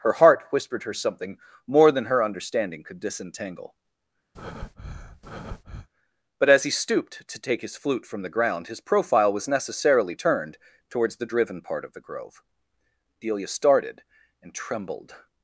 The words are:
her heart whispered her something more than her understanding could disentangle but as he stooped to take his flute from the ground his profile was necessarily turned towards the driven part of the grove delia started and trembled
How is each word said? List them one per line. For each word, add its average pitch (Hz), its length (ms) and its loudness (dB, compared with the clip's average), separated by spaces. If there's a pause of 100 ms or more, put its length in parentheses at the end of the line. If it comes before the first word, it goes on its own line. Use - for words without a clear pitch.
her - 120 2
heart 165 360 6
whispered 127 340 -2
her 107 120 -8
something 95 420 -6 (300)
more 151 240 8
than 131 140 -2
her 123 180 2
understanding 95 580 -4
could 90 180 -16
disentangle 98 760 -10 (2750)
but 135 120 4
as 139 140 8
he 147 60 -4
stooped - 580 -4
to - 120 -14
take 127 220 -4
his - 160 -12
flute 135 260 -4
from 101 180 -10
the 92 80 -8
ground 90 380 -2
his 113 140 -12
profile 117 500 4
was 101 160 -4
necessarily 123 680 2
turned 85 460 -4 (300)
towards 113 280 -2
the 120 100 -6
driven 110 360 -2
part 73 220 -6
of - 80 -16
the - 80 -18
grove - 420 -14 (760)
delia 104 260 -4
started 135 560 2 (400)
and 85 100 -20
trembled - 640 -10 (280)